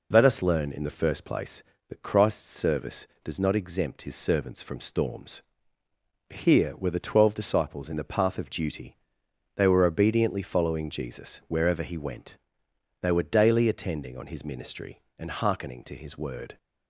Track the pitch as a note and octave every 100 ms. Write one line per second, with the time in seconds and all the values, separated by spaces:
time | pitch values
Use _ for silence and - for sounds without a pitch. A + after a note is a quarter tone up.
0 | _ A2 B2+ - F#2 E2 D2 C#2+ D2 -
1 | D#2+ D2 - - - - _ _ _ -
2 | - G2+ G#2+ - - - E2+ D2 B1 -
3 | - _ - D#2 F#2+ G#2 F2+ F2 D2 -
4 | D2 - - D#2+ C2+ A1+ - C2 - -
5 | C2+ A1+ - - _ _ _ _ _ _
6 | _ _ _ - - C#3 D2+ - F#2 E2+
7 | - A2 G#2+ G2+ - F2+ D2+ C#2+ D2 D#2+
8 | - - F#2+ - D#2 - D#2 - B1 _
9 | _ _ _ _ _ - F#2+ F#2 F2 E2
10 | G#2+ A2+ A2+ G2 F#2 F#2 E2+ D#2+ D#2 -
11 | B1 - D#2+ - _ D#2+ E2+ E2 D#2+ E2+
12 | C#2+ A1+ - - _ _ _ _ _ _
13 | F2+ F2 D#2 A2 A2 A#2 A#2 - F#2+ D#2
14 | C2 B1+ C2 D#2 D2+ B1+ - - - -
15 | _ - D#2+ - G#2+ F#2+ C2 B1 - C2+
16 | D2 - D2 B1 A#1+ - _ _